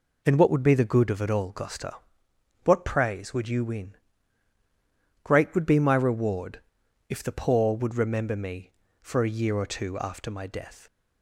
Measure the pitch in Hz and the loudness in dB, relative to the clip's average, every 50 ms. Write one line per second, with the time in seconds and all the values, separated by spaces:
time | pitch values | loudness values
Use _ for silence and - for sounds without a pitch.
0 | _ _ _ _ _ 143 139 143 175 - 156 139 127 143 143 131 123 104 - 123 | _ _ _ _ _ 2 6 6 6 6 4 2 4 4 4 4 4 4 4 4
1 | 120 107 104 95 104 101 107 104 95 92 98 - 101 - - - - - - - | 4 4 0 -4 -2 -2 -2 -2 -2 -4 -8 -10 -10 -10 -10 -10 -12 -12 -12 -14
2 | _ _ _ _ _ _ _ _ _ _ _ _ _ 165 185 190 - - - 147 | _ _ _ _ _ _ _ _ _ _ _ _ _ 2 2 4 2 -2 0 0
3 | 127 113 101 90 - - - 127 110 113 120 123 117 113 117 107 92 95 101 _ | 0 0 -2 -8 -12 -6 -6 -6 -4 -2 -2 -2 -2 -4 -6 -8 -10 -12 -16 _
4 | _ _ _ _ _ _ _ _ _ _ _ _ _ _ _ _ _ _ _ _ | _ _ _ _ _ _ _ _ _ _ _ _ _ _ _ _ _ _ _ _
5 | _ _ _ _ _ - 143 147 160 - - 185 160 - 151 151 147 139 135 131 | _ _ _ _ _ 4 4 4 4 4 -2 -2 2 4 4 4 4 4 4 4
6 | 127 127 117 113 113 107 98 90 90 98 - - _ _ _ _ _ _ _ _ | 2 0 0 0 -2 -2 -2 -4 -6 -10 -14 -18 _ _ _ _ _ _ _ _
7 | _ _ 135 - - 127 - - - - 127 117 110 110 110 110 123 117 117 120 | _ _ -10 -6 -6 -8 -8 -4 0 2 2 2 2 0 0 -2 -4 -4 0 -2
8 | 113 110 113 110 110 110 110 101 101 92 90 90 92 _ _ _ _ _ _ _ | -2 0 0 -4 -4 -4 -6 -6 -6 -8 -10 -12 -14 _ _ _ _ _ _ _
9 | _ - - 131 113 113 107 113 113 110 104 101 98 - - - 104 92 92 98 | _ -4 -2 0 0 0 -2 -2 -2 0 0 -2 -4 -6 -6 -8 -6 -6 -6 -6
10 | - 98 - - - 113 104 95 95 95 - 101 - - - - - _ _ _ | -6 -8 -8 -10 -12 -12 -10 -10 -12 -10 -10 -12 -12 -12 -20 -20 -20 _ _ _
11 | _ _ _ _ | _ _ _ _